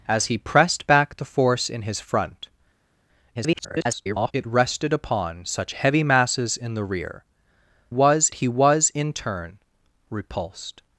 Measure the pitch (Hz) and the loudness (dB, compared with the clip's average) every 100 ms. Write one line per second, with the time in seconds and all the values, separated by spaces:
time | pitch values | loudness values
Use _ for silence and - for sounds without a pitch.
0 | - 110 - 113 - 143 175 - - 143 | 0 -2 0 -4 2 4 4 0 4 4
1 | 147 - 143 - 127 123 - 117 104 104 | 4 -6 -6 2 2 2 -2 -6 -6 -8
2 | - 113 82 - - _ _ _ _ _ | -2 -2 -2 -8 -20 _ _ _ _ _
3 | _ _ _ 120 147 170 - 165 123 - | _ _ _ -6 -2 -2 -4 -2 -2 -2
4 | 98 101 113 135 113 120 123 - 151 151 | -2 -2 0 -2 0 2 2 0 -2 -2
5 | - 110 85 87 90 - 95 - 139 151 | 0 -2 -2 -6 -8 -6 -6 -2 0 2
6 | 151 131 123 - 117 - 117 110 98 92 | 4 4 2 -2 -4 -6 -6 -6 -4 -6
7 | 82 - _ _ _ _ _ _ _ 123 | -6 -12 _ _ _ _ _ _ _ 4
8 | 143 156 156 - 127 120 139 156 156 147 | 4 6 0 0 -2 4 4 4 2 -2
9 | 151 - 117 92 85 95 _ _ _ _ | -4 -4 -6 -6 -10 -16 _ _ _ _
10 | _ 107 - - 85 - - - _ | _ -8 -6 -8 -8 -10 -16 -18 _